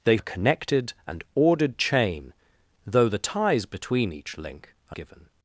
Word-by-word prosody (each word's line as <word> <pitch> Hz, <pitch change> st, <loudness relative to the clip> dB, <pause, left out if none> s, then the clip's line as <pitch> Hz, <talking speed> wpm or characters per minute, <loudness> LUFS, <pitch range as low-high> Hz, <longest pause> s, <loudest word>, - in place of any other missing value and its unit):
They 115 Hz, -1 st, +5 dB
a 110 Hz, -, -6 dB
connected 130 Hz, -, -1 dB
and 85 Hz, -, -11 dB
ordered 150 Hz, -3 st, +3 dB
chain, 90 Hz, -, 0 dB, 0.5 s
though 120 Hz, -1 st, +4 dB
the 105 Hz, -1 st, -3 dB
ties 205 Hz, -, 0 dB
between 120 Hz, -2 st, -3 dB
each 75 Hz, -1 st, -12 dB
link -, -, -14 dB, 0.2 s
are -, -, -15 dB
given. -, -, -16 dB
120 Hz, 155 wpm, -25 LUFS, 100-140 Hz, 0.5 s, They